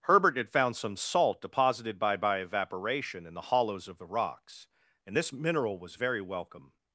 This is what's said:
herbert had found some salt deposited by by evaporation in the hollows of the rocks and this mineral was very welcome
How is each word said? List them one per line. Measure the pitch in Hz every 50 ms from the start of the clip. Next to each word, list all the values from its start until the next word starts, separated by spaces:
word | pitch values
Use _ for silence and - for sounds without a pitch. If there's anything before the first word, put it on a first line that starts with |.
| -
herbert | - 185 202 185 180 131
had | 127 117 -
found | - 147 131 123 113
some | - - 107 98
salt | 92 - - - 175 165 120 95 -
deposited | - 95 - 139 131 131 123 113 113 113 104 92
by | 110 104 101
by | 92 104 104 98 95
evaporation | 92 85 104 101 95 - 95 92 95 110 131 143 127 - - 92 82
in | 82 85
the | 85 - -
hollows | 123 127 120 107 101 92 -
of | 98 90 _
the | 92
rocks | 82 98 117 107 82 64 - _ - - - - _ _ _ _ _ _ _ _
and | 95 98
this | 147 165 - 139
mineral | 127 156 165 170 151 123 107 98 90
was | 90 85 -
very | - 123 127 123 107
welcome | 95 90 95 90 85 _ - 87 69 67 _ _ _ _